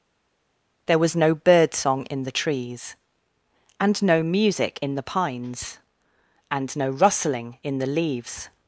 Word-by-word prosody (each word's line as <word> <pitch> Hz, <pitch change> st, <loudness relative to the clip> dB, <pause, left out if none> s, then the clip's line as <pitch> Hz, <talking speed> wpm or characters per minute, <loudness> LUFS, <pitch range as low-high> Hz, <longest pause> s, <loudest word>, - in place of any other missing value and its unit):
There 165 Hz, -2 st, +4 dB
was 165 Hz, +1 st, +1 dB
no 160 Hz, -1 st, +4 dB
bird 165 Hz, 0 st, +5 dB
song 135 Hz, -1 st, 0 dB
in 135 Hz, -2 st, -5 dB
the 130 Hz, -, -8 dB
trees 125 Hz, -4 st, -4 dB, 0.9 s
and 200 Hz, +1 st, +2 dB
no 165 Hz, -4 st, +4 dB
music 190 Hz, +3 st, 0 dB
in 140 Hz, -1 st, -4 dB
the 135 Hz, -, -5 dB
pines 125 Hz, -, -5 dB, 0.7 s
and 135 Hz, -2 st, -4 dB
no 135 Hz, -2 st, -2 dB
rustling 135 Hz, -6 st, +1 dB
in 135 Hz, -2 st, -4 dB
the 130 Hz, 0 st, -3 dB
leaves. 145 Hz, -5 st, -4 dB
145 Hz, 140 wpm, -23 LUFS, 130-165 Hz, 0.9 s, bird